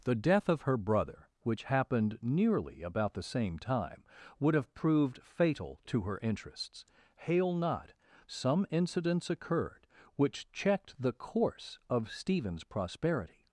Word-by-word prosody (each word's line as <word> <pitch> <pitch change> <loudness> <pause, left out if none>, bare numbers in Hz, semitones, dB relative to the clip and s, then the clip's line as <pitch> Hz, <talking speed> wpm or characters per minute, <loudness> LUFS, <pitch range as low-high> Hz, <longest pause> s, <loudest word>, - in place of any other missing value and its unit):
The 125 -1 +2
death 185 - +4
of 165 -5 +3
her 130 -1 +3
brother, 105 -1 0
which 115 -3 -2
happened 120 -5 +2
nearly 180 - +2
about 100 +4 -1
the - - -6
same 100 -10 -2
time, - - -3 0.4
would 155 +3 +5
have 150 -5 +1
proved 150 -5 +3
fatal 165 -5 0
to 125 - +1
her 100 0 -4
interests, 110 -3 -5 0.3
hail 180 +2 +2
not 170 -1 -1 0.3
some 145 +10 +2
incidents 175 +1 +1
occurred 170 -1 -2 0.3
which 140 -1 0
checked 195 -5 0
the 125 -1 +1
course - - -2
of 115 -4 0
Stephen's 130 - -2
prosperity. - - -3
135 Hz, 135 wpm, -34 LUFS, 110-170 Hz, 0.4 s, would